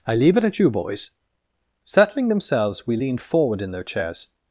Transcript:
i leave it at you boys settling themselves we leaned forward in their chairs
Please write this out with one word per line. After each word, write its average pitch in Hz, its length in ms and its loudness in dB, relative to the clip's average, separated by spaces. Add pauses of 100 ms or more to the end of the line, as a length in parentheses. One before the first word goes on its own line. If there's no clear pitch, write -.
i 113 80 0
leave 151 220 4
it 226 60 2
at 214 160 -2
you 190 100 4
boys 101 420 -4 (720)
settling 214 440 2
themselves 120 600 -2
we 117 100 -2
leaned 127 260 -4
forward 123 400 0
in 95 120 -6
their 90 120 -8
chairs 87 460 -6 (220)